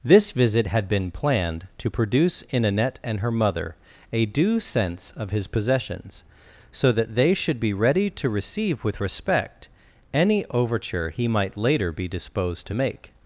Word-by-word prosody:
This 205 +4 +8
visit 115 -3 +3
had 100 -1 -1
been 95 -4 0
planned 90 - -1
to - - -3
produce 130 - +2
in 125 -4 +1
Annette 110 +5 +1
and 110 -3 -4
her 120 +5 -1
mother 110 -3 -1 0.4
a 115 0 +2
due 170 - +1
sense 95 - -1
of 110 -3 -7
his 105 -1 -2
possessions, 120 +5 -2 0.5
so 130 - +4
that 115 -1 -1
they 155 +10 +5
should 160 -8 -1
be 110 -3 0
ready 135 - +3
to 150 -7 -2
receive 115 - -2
with 105 -2 -3
respect 100 -2 -2 0.5
any 195 +7 +3
overture 115 -9 -1
he 120 +9 -2
might 105 -3 -1
later 110 - +1
be 90 +3 -6
disposed 90 0 -4
to 100 - -7
make. 130 0 -3
115 Hz, 170 wpm, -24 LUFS, 100-130 Hz, 0.5 s, This